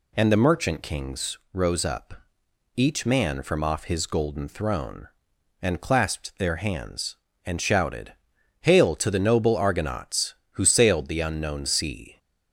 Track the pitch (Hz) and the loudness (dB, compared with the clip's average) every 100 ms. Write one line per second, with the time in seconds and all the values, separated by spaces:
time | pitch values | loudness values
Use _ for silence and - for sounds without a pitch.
0 | _ - 110 107 131 165 - 80 - 76 | _ 2 4 6 4 4 0 -4 -6 -6
1 | 67 65 - - _ 92 90 85 - 60 | -6 -8 -8 -10 _ 0 0 2 -2 -4
2 | _ - _ _ _ _ _ - 135 - | _ -18 _ _ _ _ _ 0 0 0
3 | 117 131 90 69 - 78 76 78 - 82 | 0 0 0 -4 -4 -2 -2 -4 -4 -4
4 | - 87 76 73 71 - 107 92 62 50 | -2 -2 -2 -6 -10 -6 -4 -4 -6 -12
5 | - _ _ _ _ _ 92 87 - 131 | -18 _ _ _ _ _ -4 -4 0 0
6 | 101 - - _ 90 80 104 82 53 50 | 0 -4 -12 _ -4 -2 -4 -6 -8 -10
7 | - - _ _ - 87 - 101 78 58 | -10 -12 _ _ -8 -6 0 0 0 -6
8 | 52 _ _ _ _ _ - 185 110 76 | -14 _ _ _ _ _ 4 6 4 2
9 | 113 95 101 117 113 98 98 87 76 60 | -2 0 2 4 2 2 0 0 -4 -6
10 | - - - - _ - 92 - 113 82 | -6 -4 -4 -8 _ 2 4 6 6 4
11 | 69 80 80 78 76 71 69 - 78 - | -2 -4 -2 -4 -4 -6 -2 -2 -4 -8
12 | - _ _ _ _ | -16 _ _ _ _